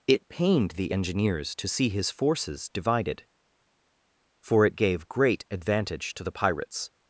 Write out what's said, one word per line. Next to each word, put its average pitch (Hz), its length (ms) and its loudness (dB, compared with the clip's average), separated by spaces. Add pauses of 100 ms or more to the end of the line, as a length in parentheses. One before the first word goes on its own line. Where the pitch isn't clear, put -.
It - 220 4
pained 170 420 2
the 95 220 -4
engineers 92 640 -2
to - 120 -8
see 131 200 0
his 98 220 -2
forces 135 580 -4
divided, 101 560 -2 (1160)
for 107 260 6
it 92 100 0
gave 92 320 0
great 123 420 2
advantage 101 640 -4
to - 100 -12
the 87 80 -4
pirates. - 580 -2 (200)